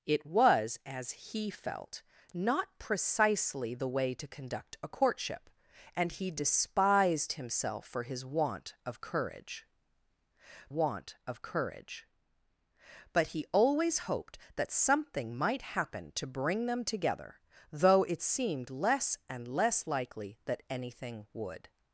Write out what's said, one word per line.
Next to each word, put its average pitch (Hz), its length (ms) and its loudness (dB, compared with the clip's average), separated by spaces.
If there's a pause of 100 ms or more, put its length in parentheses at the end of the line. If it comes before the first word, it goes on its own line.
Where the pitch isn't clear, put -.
It 151 200 2
was, 156 600 4
as 131 260 -6
he - 380 -6
felt, - 540 -8 (300)
not 233 460 -2
precisely 196 960 0
the 131 140 -2
way 131 260 0
to 139 120 -10
conduct 127 540 -10
a 147 60 -8
courtship, - 640 -2 (460)
and 175 180 0
he 185 180 -4
despised 185 1000 4
himself 117 520 -4
for 123 180 -4
his 127 220 -6
want 131 500 -2 (100)
of 120 160 -8
courage - 680 -6 (1000)
want 135 600 -2
of 120 160 -8
courage. - 640 -6 (1040)
But 165 140 2
he - 240 -4
always 294 480 4
hoped - 380 -4 (180)
that - 160 -4
something 143 640 0
might 202 380 -2
happen 98 380 -4
to - 140 -6
bring 147 400 -2
them 240 200 -2
together, 139 560 -2 (300)
though 185 320 6
it 170 180 -2
seemed 160 480 -2
less 196 480 0 (100)
and 120 200 -8
less 190 380 0
likely 123 600 -4
that - 240 -2
anything 123 640 -6
would. 98 340 -6 (260)